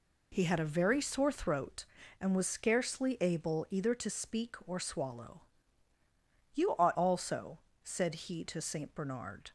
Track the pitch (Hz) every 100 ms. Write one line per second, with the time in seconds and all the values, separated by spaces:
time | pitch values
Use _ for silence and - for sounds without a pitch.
0 | _ _ _ - 175 170 156 160 185 277
1 | - - 285 269 - 139 - - - -
2 | - - 190 190 180 - 226 233 247 -
3 | 262 247 175 170 165 160 - 190 214 240
4 | 214 - - 220 233 - - 180 - -
5 | 135 120 113 165 _ _ _ _ _ _
6 | _ _ _ _ _ - 381 - 175 -
7 | 180 180 - 143 82 165 _ _ - -
8 | 175 160 - 165 - 165 - 160 147 -
9 | 139 127 95 98 -